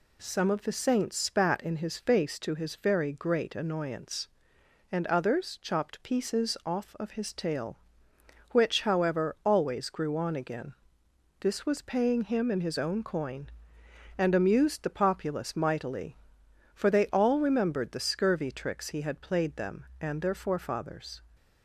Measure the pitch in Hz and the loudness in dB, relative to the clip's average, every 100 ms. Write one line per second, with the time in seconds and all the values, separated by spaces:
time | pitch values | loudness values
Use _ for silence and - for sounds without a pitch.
0 | _ _ - - 190 202 - - - 240 | _ _ -6 0 2 0 -2 -2 2 2
1 | 165 - - - 180 143 165 160 165 - | 2 -2 -2 2 2 2 -2 -4 -4 -2
2 | - 240 147 - - 156 160 - 202 196 | 4 4 2 -4 -4 -4 -6 -2 0 2
3 | 147 143 165 165 - - 160 156 147 113 | 0 -4 -2 0 -2 -4 -4 -4 -4 -8
4 | - - - _ _ _ _ _ _ 180 | -8 -10 -10 _ _ _ _ _ _ -4
5 | 170 175 185 320 - - - 170 147 - | 2 2 2 0 -2 -12 -2 -2 -2 -10
6 | - 254 - 226 226 - 165 180 - - | -4 -4 0 -2 -2 -4 -4 -4 -6 -10
7 | 214 - 208 - 170 147 113 - - _ | -10 -6 -8 -4 -2 -2 -4 -10 -20 _
8 | _ _ - - _ 240 220 - 220 185 | _ _ -20 -20 _ 4 4 2 2 4
9 | 170 160 156 - 208 208 143 123 - - | 4 2 -2 0 4 4 4 -2 -6 -4
10 | 156 151 170 151 127 117 147 - _ _ | -2 0 0 -2 -6 -10 -10 -16 _ _
11 | _ _ _ _ 190 - - 285 - 254 | _ _ _ _ -2 -2 -4 -4 -4 0
12 | 240 240 214 233 240 190 175 151 147 208 | 2 2 0 0 0 0 -2 -2 -2 -2
13 | 220 175 143 131 143 - - - - - | -4 -4 -4 -8 -12 -18 -20 -20 -20 -20
14 | - - 185 180 185 226 294 - - - | -14 0 4 6 6 6 4 0 -6 2
15 | 196 185 151 147 - - 156 156 135 120 | 2 2 -4 -4 -6 0 0 0 -4 -8
16 | 76 - - - - - _ - 202 208 | -10 -14 -20 -20 -20 -20 _ 0 4 4
17 | - 196 220 294 285 262 180 143 117 - | 4 4 4 4 2 2 2 0 -4 -4
18 | - - 190 175 139 - 127 92 - 156 | -4 0 2 2 -2 -4 -6 -6 -6 -6
19 | 151 - - 180 160 131 101 107 - - | -4 -8 -2 0 0 -2 -8 -8 -16 -8
20 | 160 147 180 196 202 180 - 117 - 104 | -6 -2 -2 -2 -2 -4 -2 -6 -6 -14
21 | - - - - _ _ | -16 -18 -20 -20 _ _